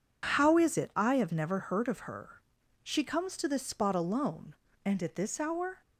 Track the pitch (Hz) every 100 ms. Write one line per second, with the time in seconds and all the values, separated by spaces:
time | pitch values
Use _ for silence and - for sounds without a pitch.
0 | _ _ - - 294 330 330 - - -
1 | 220 269 180 165 156 190 - 185 240 196
2 | - 101 - - _ _ _ _ - -
3 | - 311 381 - 330 277 - - 202 185
4 | 170 226 247 160 - - _ _ 196 196
5 | 175 - 202 - 311 330 359 370 _